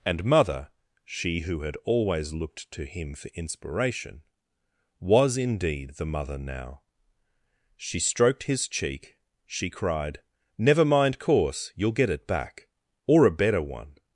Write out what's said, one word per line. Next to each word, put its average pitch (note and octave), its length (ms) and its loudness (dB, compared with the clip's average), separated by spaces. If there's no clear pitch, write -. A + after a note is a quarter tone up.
And F2 180 -2
Mother, G#2 460 2
she E2+ 360 -4
who E2 200 -4
had D2 220 -6
always F#2 500 0
looked - 380 -8
to - 140 -10
him C#2+ 280 -10
for - 220 -14
inspiration, E2+ 840 -6
was B2 380 4
indeed E2+ 600 -2
the E2 80 -4
mother D2 320 -6
now. C2+ 440 -12
She - 240 -8
stroked - 440 2
his C3+ 240 -2
cheek, - 500 -8
she - 240 -6
cried, D2+ 520 -4
"Never D3 280 6
mind C#3+ 340 4
'course F#2 560 2
you'll G#2 160 0
get A#2 180 0
it D2+ 180 -4
back, - 400 -6
or D3+ 180 8
a G2 60 6
better F#2+ 300 2
one!" C#2 360 -12